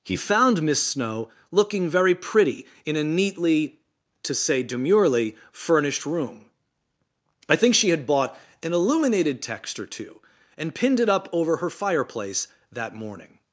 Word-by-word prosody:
He - - -4
found 220 -2 +3
Miss 150 -3 +2
Snow 115 -4 -3 0.2
looking 200 -2 +1
very 180 +1 +4
pretty 210 +3 +1 0.2
in 155 0 -2
a 155 - 0
neatly, 165 -2 0 0.4
to - - -3
say 130 - +1
demurely, 125 - +2 0.2
furnished 150 -5 0
room. 150 -4 -5 1.0
I 155 - +6
think 235 +7 +4
she 220 -4 +6
had 165 -6 +1
bought 135 -2 0 0.2
an 165 +1 -5
illuminated 185 - +1
text - - -7
or - - -8
two, - - -13 0.4
and 155 +1 -7
pinned 250 +1 +2
it 235 -3 +3
up 195 -1 +1
over 165 -1 0
her 175 - -4
fireplace 165 - -3 0.2
that - - -7
morning. 110 -2 -14
165 Hz, 150 wpm, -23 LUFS, 140-200 Hz, 1.0 s, I